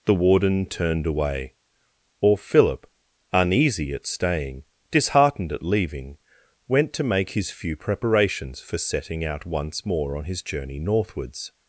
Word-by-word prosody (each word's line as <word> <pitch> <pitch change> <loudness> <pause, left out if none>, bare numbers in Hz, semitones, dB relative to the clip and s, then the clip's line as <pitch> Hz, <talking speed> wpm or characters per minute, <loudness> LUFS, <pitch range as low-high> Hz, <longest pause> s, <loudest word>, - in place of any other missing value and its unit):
The 105 - +5
warden 95 +1 +4
turned 80 -3 -2
away; 75 -4 -2 0.7
or 105 0 +5
Philip, 105 - +3 0.4
uneasy 90 - +3
at - - -8
staying, 70 -7 -2 0.3
disheartened 140 - +4
at - - -5
leaving, 75 -7 -2 0.5
went 145 +4 +2
to 150 - -2
make 95 -6 0
his 105 -4 -3
few 80 -3 -6
preparations 100 - 0
for - - -6
setting 80 0 -3
out 75 0 -5
once 80 0 -5
more 75 -7 -2
on 75 - -7
his 90 +1 -5
journey 70 0 -7
northwards. 100 - -3
90 Hz, 140 wpm, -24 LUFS, 75-105 Hz, 0.7 s, The